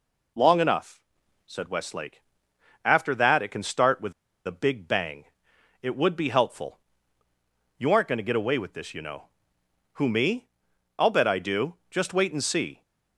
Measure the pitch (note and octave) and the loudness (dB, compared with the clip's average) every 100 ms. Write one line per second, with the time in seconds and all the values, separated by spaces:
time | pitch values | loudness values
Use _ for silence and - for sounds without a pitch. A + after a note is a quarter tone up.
0 | _ _ _ - C#3 F3 D#3+ F2 - - | _ _ _ 2 4 6 2 0 -4 -20
1 | _ _ _ _ _ - F2+ F2 - F2+ | _ _ _ _ _ -10 -6 -6 -6 -10
2 | D2+ _ _ _ _ _ _ _ - C#3 | -12 _ _ _ _ _ _ _ 2 2
3 | - A#2+ A#2+ D3+ G#2 - G2 - B2+ C3 | 2 2 4 4 0 -6 -6 2 2 2
4 | G#2 - _ _ F#2 F2 C#3 B2+ E2 G#2 | -6 -10 _ _ -12 -2 -2 -2 -2 -2
5 | E2+ D2 _ _ _ _ _ _ B2+ B2 | -2 -10 _ _ _ _ _ _ -8 0
6 | F3+ E3 D3 B2+ A#2 - C#2+ _ _ _ | 0 0 2 2 2 -2 -12 _ _ _
7 | _ _ _ _ _ _ _ _ C#3+ A3 | _ _ _ _ _ _ _ _ 2 2
8 | E3+ A#2+ G2+ A#2 G#2+ C#3 F2+ - D2+ F2+ | 2 -4 0 -2 0 -4 -4 -10 -12 -10
9 | D#2 C#2+ - _ _ _ _ _ _ - | -10 -12 -16 _ _ _ _ _ _ -4
10 | C#3 A2 D3 B3 _ _ _ _ _ - | 0 2 0 -2 _ _ _ _ _ 0
11 | G3+ F#3+ A2+ F#2+ F2+ G2 C#3+ - _ F3+ | 2 4 2 0 -2 -2 -2 -8 _ -4
12 | F3+ F3+ G3 D3+ - F3 E2+ C#2 _ _ | -2 0 0 -2 -2 -2 -4 -10 _ _
13 | _ | _